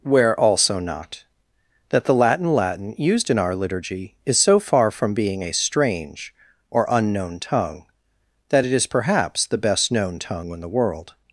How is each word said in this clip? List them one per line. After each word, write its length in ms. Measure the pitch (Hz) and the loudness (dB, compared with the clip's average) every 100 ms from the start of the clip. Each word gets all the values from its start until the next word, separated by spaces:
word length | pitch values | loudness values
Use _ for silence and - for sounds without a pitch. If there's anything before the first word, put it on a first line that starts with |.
Where 340 | 139 135 113 110 | 4 4 4 4
also 400 | 113 95 - 98 | 4 4 2 0
not, 460 | 87 76 78 - _ _ _ _ _ _ _ | -4 -8 -12 -18 _ _ _ _ _ _ _
that 160 | 131 | 0
the 100 | - | 2
Latin 400 | 127 117 147 170 | 4 4 2 0
Latin, 400 | 143 92 90 101 - | 0 0 -4 -10 -2
used 320 | 147 226 - | 0 0 0
in 80 | 113 | 0
our 180 | 90 | 0
liturgy, 600 | 92 95 92 - 95 95 _ | -2 -4 -6 -8 -10 -12 _
is 140 | - 127 | -2 2
so 200 | - 202 | 4 4
far 300 | - 139 110 | 4 4 4
from 240 | - 107 | 0 -2
being 300 | 104 104 95 | 0 -2 -2
a 80 | 87 | -6
strange 840 | - - 147 139 87 76 - - _ _ _ _ | -4 -2 0 0 -2 -8 -14 -16 _ _ _ _
or 160 | 117 110 | -2 2
unknown 500 | 117 107 101 90 87 | 2 2 -2 -4 -10
tongue, 460 | - 131 85 78 _ _ _ _ _ _ _ | -4 -2 -2 -8 _ _ _ _ _ _ _
that 160 | 139 | 2
it 80 | 127 | 2
is 160 | 127 - | 0 0
perhaps 580 | 127 117 196 82 - | -2 0 0 0 -4
the 120 | - 113 | -4 -2
best 340 | 107 95 - | 0 0 0
known 260 | 117 95 85 | 0 -2 -6
tongue 360 | - 90 85 | -8 -8 -8
in 80 | 82 | -10
the 80 | 85 | -6
world. 460 | 117 113 80 80 _ _ | -2 -2 -4 -12 _ _